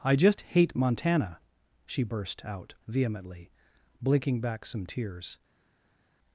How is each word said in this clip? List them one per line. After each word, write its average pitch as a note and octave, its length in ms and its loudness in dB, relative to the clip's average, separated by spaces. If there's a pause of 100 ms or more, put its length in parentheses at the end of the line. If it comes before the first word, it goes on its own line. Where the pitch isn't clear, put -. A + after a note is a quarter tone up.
"I C3+ 120 6
just D#3 260 6
HATE - 340 4
Montana!" B2+ 640 0 (480)
she - 160 -4
burst G#2+ 420 -6
out, G2 300 -10 (140)
vehemently, G#2 640 -4 (500)
blinking C3 400 2
back A2+ 240 -6
some G2 220 -6
tears. F#2+ 500 -8 (960)